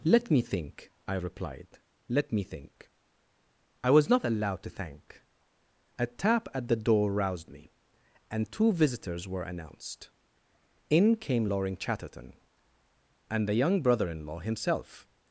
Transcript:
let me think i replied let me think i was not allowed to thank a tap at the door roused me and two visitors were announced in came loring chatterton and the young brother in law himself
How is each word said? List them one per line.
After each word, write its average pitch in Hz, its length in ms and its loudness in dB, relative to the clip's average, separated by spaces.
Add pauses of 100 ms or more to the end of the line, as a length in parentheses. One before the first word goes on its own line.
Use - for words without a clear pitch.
let 233 280 4
me 135 100 6
think - 500 -8 (160)
i 98 60 -4
replied 87 540 -6 (420)
let 131 220 -2
me 107 100 0
think - 480 -12 (920)
i 127 80 4
was 147 180 6
not 240 160 2
allowed 104 380 -2
to 113 80 -8
thank 80 500 -12 (760)
a 123 80 0
tap 226 480 -2
at 123 140 -4
the 117 80 4
door 107 360 2
roused 95 360 -2
me 71 220 -20 (600)
and 110 220 -2
two 220 180 4
visitors 123 560 0
were 92 160 -4
announced 82 680 -12 (800)
in 208 280 4
came 120 300 -2
loring 98 340 -2
chatterton 67 560 -8 (960)
and 107 180 0
the 107 60 0
young 160 260 2
brother 117 280 2
in 80 180 -6
law 80 140 -8
himself 110 680 -6 (240)